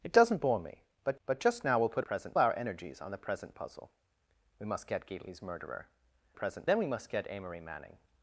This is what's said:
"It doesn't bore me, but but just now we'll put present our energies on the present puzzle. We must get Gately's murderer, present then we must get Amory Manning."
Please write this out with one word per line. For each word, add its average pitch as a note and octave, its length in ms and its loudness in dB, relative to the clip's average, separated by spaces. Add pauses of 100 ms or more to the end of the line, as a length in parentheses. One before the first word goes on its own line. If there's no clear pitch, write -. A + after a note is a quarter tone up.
"It - 80 -8
doesn't A3+ 300 8
bore B2 180 4
me, - 240 -12 (200)
but C3+ 220 -2
but C3+ 140 -2
just A#3+ 260 2
now B2+ 140 4
we'll A2+ 100 4
put B2 160 -2
present - 380 -4
our B2 200 6
energies F2+ 420 -8
on F#2 120 -8
the G2 60 -8
present - 360 -6
puzzle. - 360 -12 (680)
We G#2+ 60 -10
must G#2 220 -4
get G2 180 -4
Gately's F2+ 360 -10
murderer, E2 460 -8 (440)
present - 360 -4
then G3+ 100 4
we G#3 80 0
must B2 240 -4
get G#2 200 -2
Amory F2+ 300 -8
Manning." D#2+ 380 -12 (240)